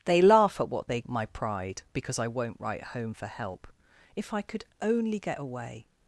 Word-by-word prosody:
They 175 -1 +6
laugh 205 0 +9
at - - 0
what - - -4
they 120 -1 -1
my 115 -3 -2
pride 100 -4 -5
because 130 -2 -3
I 115 - 0
won't 115 -1 -4
write 105 -1 -5
home 115 -3 -6
for 100 - -9
help. 95 -3 -9 0.5
If 210 +2 -7
I 210 - 0
could 220 +1 -9 0.2
only 220 -1 +1
get 170 -6 -5
away! 125 -4 -9
125 Hz, 200 wpm, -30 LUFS, -, 0.5 s, laugh